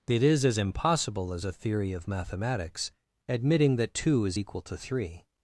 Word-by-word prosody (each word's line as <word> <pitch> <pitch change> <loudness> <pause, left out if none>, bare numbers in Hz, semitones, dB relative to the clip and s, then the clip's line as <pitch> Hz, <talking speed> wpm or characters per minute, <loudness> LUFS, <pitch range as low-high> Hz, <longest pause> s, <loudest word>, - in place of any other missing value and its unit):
It 120 0 +3
is 150 -1 +6
as 125 -5 +4
impossible 105 - 0
as 90 +1 -6
a 95 - -3
theory 105 0 -2
of 90 +1 -8
mathematics 95 0 -4 0.4
admitting 140 +2 +4
that 115 -2 -1
two 130 -10 +2
is 95 +2 -1
equal 100 -1 -5
to - - -10
three. 100 -10 -6
110 Hz, 175 wpm, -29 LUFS, 95-130 Hz, 0.4 s, is